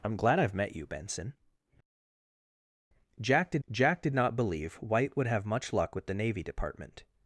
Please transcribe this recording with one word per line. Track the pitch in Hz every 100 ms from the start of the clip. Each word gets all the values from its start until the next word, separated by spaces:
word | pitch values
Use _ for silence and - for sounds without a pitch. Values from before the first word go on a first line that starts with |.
I'm | 110
glad | 110 110 165
I've | 110
met | 98 101
you, | 80
Benson." | 71 71 95 - 98 - _ _ _ _ _ _ _ _ _ _ _ _ _ _ _ _ _ -
Jack | 113 143 180
did | 151 -
jack | 107 135 175
did | 151
not | 135 123 117
believe | 113 80 80 -
White | 110 110 139 -
would | 120
have | 113 104
much | 117 -
luck | 101 82 95
with | -
the |
Navy | 98 113 104
Department. | 82 - 78 - 76 - - _